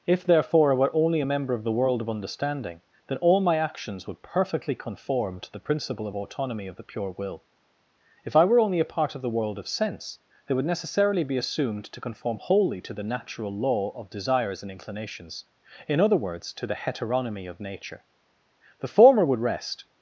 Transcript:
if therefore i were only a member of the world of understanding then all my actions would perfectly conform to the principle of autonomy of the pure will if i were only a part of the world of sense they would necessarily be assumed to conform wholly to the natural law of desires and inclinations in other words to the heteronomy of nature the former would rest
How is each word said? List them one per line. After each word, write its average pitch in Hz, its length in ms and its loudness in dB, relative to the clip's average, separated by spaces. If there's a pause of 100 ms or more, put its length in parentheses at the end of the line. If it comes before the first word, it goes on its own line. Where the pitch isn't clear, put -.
if 180 200 2
therefore 156 460 6
i 131 40 6
were 131 200 4
only 165 260 4
a 139 40 0
member 135 300 0
of 110 100 -2
the 113 100 0
world 123 280 2
of 110 80 -4
understanding 110 720 -6 (260)
then 135 100 -4
all 185 240 6
my 170 160 4
actions 120 500 -6
would 95 140 -10
perfectly 165 540 -2
conform 104 680 -4
to - 100 -18
the 101 80 -12
principle 127 480 -4
of 98 80 -8
autonomy 104 520 -6
of 90 100 -10
the - 80 -16
pure 98 280 -6
will 92 320 -8 (800)
if - 120 -2
i 160 80 8
were 233 160 6
only 196 200 2
a 160 40 2
part 156 320 -4
of 131 60 -8
the 127 80 -2
world 110 280 -2
of 95 100 -10
sense - 520 -6 (260)
they 139 80 -2
would 131 120 0
necessarily 190 580 0
be 135 120 -2
assumed 117 500 -2
to - 140 -16
conform 113 400 -6
wholly 180 420 0
to - 120 -10
the 104 100 -8
natural 113 480 -6
law 107 440 -2
of 110 140 -14
desires 107 520 -2
and 101 80 -10
inclinations 95 760 -12 (420)
in 151 120 2
other 208 160 4
words 90 380 -4
to - 120 -8
the 104 100 -4
heteronomy 113 720 -4
of 87 100 -14
nature 98 440 -10 (760)
the 131 80 -6
former 226 380 8
would 127 140 2
rest - 460 -6 (160)